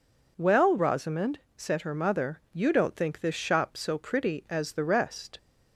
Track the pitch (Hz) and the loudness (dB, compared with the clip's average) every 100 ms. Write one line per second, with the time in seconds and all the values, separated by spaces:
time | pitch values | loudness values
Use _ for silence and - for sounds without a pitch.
0 | _ _ _ - 175 220 381 269 160 147 | _ _ _ -2 4 6 6 4 2 0
1 | - 156 214 285 _ - - 160 160 151 | -2 -2 -4 -6 _ -14 -4 -4 -2 -2
2 | 175 190 131 156 _ 165 247 302 160 - | 0 0 -4 -6 _ -2 2 2 0 0
3 | 165 - 165 160 - 165 - - - 156 | -4 -2 -4 -4 0 0 0 -6 -6 -6
4 | - 254 226 151 - 165 151 - 151 220 | -2 -2 0 -4 -6 -6 -4 -4 0 0
5 | - - - - _ _ _ | 0 -8 -16 -20 _ _ _